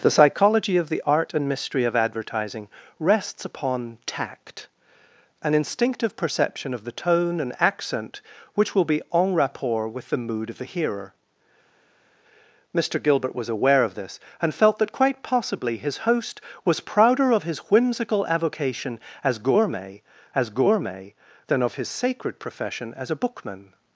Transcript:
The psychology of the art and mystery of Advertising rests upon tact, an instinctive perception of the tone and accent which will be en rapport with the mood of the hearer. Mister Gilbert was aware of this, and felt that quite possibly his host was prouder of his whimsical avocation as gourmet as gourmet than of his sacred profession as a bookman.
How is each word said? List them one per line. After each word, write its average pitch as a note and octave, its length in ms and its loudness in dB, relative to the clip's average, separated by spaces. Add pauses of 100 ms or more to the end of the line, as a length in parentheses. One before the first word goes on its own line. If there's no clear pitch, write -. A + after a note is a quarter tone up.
The C3+ 100 4
psychology G3 640 4
of D#3+ 120 -2
the D#3 160 -4
art D#3 300 0
and D3 120 0
mystery C#3 360 -2
of A#2 120 0
Advertising A2 720 -2 (300)
rests F#3 460 0
upon B2 640 -4
tact, - 600 -10 (760)
an D3+ 100 2
instinctive A#3 640 0
perception - 560 -2
of G#2+ 120 -8
the A#2+ 60 -6
tone F3 480 0
and B2+ 200 -4
accent C#3 600 -2 (360)
which G3+ 180 2
will F#3 120 4
be D3+ 180 0 (100)
en F#3 220 2
rapport B2 520 0
with A#2 220 -8
the C#3+ 80 2
mood A2+ 320 -2
of A2+ 80 -10
the C3 80 -8
hearer. G#2 480 -4 (1600)
Mister D#3+ 240 0
Gilbert C3+ 380 2
was A#2 140 -6
aware B2+ 340 4
of G2+ 100 0
this, F#2+ 260 -12 (220)
and D#3+ 140 0
felt G#3+ 240 4
that G#3+ 120 0
quite C4+ 300 0
possibly B2+ 560 -2
his C3 220 -4
host A#3 420 -2 (240)
was E3 160 2
prouder B3 500 4
of G#3 120 2
his D#3 160 -4 (100)
whimsical A3+ 560 2
avocation D3 720 -2 (240)
as B2+ 140 2
gourmet G#2+ 640 0 (340)
as B2 140 0
gourmet G#2+ 640 0 (340)
than C3 140 2
of A#2+ 140 0
his B2+ 140 -6
sacred B3+ 500 -4
profession A#2 580 -8
as C3 140 -8
a D3+ 60 -2
bookman. G2+ 500 -6 (280)